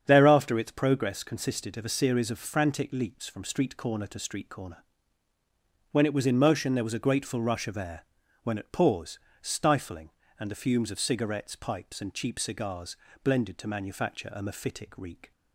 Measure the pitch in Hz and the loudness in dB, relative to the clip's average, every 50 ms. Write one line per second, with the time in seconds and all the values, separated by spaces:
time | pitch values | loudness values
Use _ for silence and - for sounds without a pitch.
0 | _ - 139 143 139 147 147 143 139 - 120 113 110 - _ - - 135 135 135 | _ 8 10 10 12 10 10 8 6 2 -2 -2 -2 -4 _ 0 2 2 2 2
1 | 113 101 95 - - - 117 107 - 139 - - - 101 - 117 104 113 - - | 2 -4 -4 -6 -8 -8 -8 -6 -4 -4 -6 -6 -8 -8 -10 -8 -6 -4 -2 0
2 | 143 131 123 123 117 107 117 - - - - 156 151 151 143 - 131 - - 127 | 2 2 2 2 0 0 -4 -8 -8 -4 0 2 2 2 0 -2 -6 -4 -2 -4
3 | 123 95 - _ - - - 98 95 - - - 135 - - - - 123 110 107 | -4 -4 -6 _ -16 -14 -12 -12 -10 -6 -2 -2 -2 -2 -4 -6 -6 -4 -4 -4
4 | 104 - - 104 - - - 101 98 _ - - 95 90 82 - _ _ _ _ | -6 -8 -8 -10 -10 -8 -8 -10 -10 _ -14 -12 -12 -14 -14 -18 _ _ _ _
5 | _ _ _ _ _ _ _ _ _ _ _ _ _ _ _ _ _ _ - 147 | _ _ _ _ _ _ _ _ _ _ _ _ _ _ _ _ _ _ 2 4
6 | 147 151 139 143 123 135 123 123 139 156 160 143 - 135 131 127 113 113 113 110 | 4 4 4 2 2 4 4 6 6 6 6 4 2 0 0 0 0 -2 -4 0
7 | - 135 135 139 - - - 120 113 117 113 - - 120 92 104 95 87 82 82 | 2 2 2 2 0 -2 -4 -2 0 0 -2 -2 -4 -6 -6 -6 -8 -8 -10 -14
8 | _ _ _ _ _ _ _ _ _ 117 113 104 - _ - - 180 147 104 85 | _ _ _ _ _ _ _ _ _ -4 -4 -4 -6 _ 0 4 4 4 4 0
9 | 80 - - - _ _ _ _ - - - - - 156 147 135 - - 87 80 | -6 -12 -16 -18 _ _ _ _ -8 -8 -6 0 2 4 2 2 0 -8 -12 -12
10 | 80 80 _ _ _ _ _ _ 110 101 101 - - 131 123 120 113 101 98 - | -14 -18 _ _ _ _ _ _ -8 -8 -8 -4 0 2 2 2 2 0 -4 -4
11 | - - 127 107 117 107 107 101 - - - _ - - 110 90 - _ - - | -2 -2 -2 -2 -2 -4 -4 -6 -6 -10 -16 _ -6 -6 -6 -6 -8 _ -12 -8
12 | 107 95 _ - - 123 - - - - 104 - 110 98 92 87 87 - - _ | -8 -8 _ -6 -6 -6 -4 -4 -6 -6 -4 -6 -6 -6 -6 -8 -10 -12 -14 _
13 | _ - - _ _ 139 135 127 113 95 90 - - 107 104 104 95 98 - - | _ -20 -20 _ _ 2 2 2 0 -2 -8 -10 -6 -6 -6 -4 -6 -8 -6 -4
14 | 117 110 - - - - - 104 98 104 - - - - - - 104 - - - | -6 -6 -6 -10 -12 -10 -10 -8 -8 -8 -8 -6 -8 -8 -8 -8 -16 -16 -14 -14
15 | 95 87 82 _ - _ _ _ _ _ | -12 -12 -14 _ -20 _ _ _ _ _